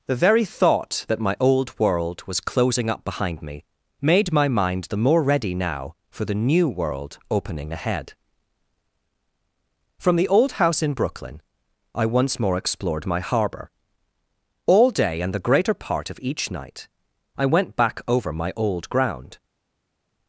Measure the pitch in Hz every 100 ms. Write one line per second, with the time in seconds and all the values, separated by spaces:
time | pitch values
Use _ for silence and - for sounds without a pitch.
0 | - 127 180 226 214 - 175 104 - -
1 | - 110 104 98 131 131 131 - 107 87
2 | 85 90 - - - - 123 123 113 -
3 | - 92 95 82 76 73 _ _ _ _
4 | 143 185 190 151 143 117 92 92 - 104
5 | 120 165 139 143 107 90 90 73 69 -
6 | _ - 104 104 120 170 160 90 80 69
7 | 71 - _ 104 - 80 76 82 113 87
8 | 67 - _ _ _ _ _ _ _ _
9 | _ _ _ _ _ _ _ _ _ _
10 | 185 175 180 202 269 - 170 165 151 135
11 | 98 - 64 73 _ _ _ _ _ -
12 | 113 120 131 - 104 90 - - 90 78
13 | 92 87 90 120 104 - - _ _ _
14 | _ _ _ _ _ _ - 190 254 -
15 | 101 82 90 92 120 143 190 208 - 80
16 | 76 82 127 151 - 85 65 - - _
17 | _ _ _ - 139 165 165 - 117 -
18 | - 123 82 78 87 - 107 90 - 127
19 | 127 67 69 - _ _ _ _ _ _
20 | _ _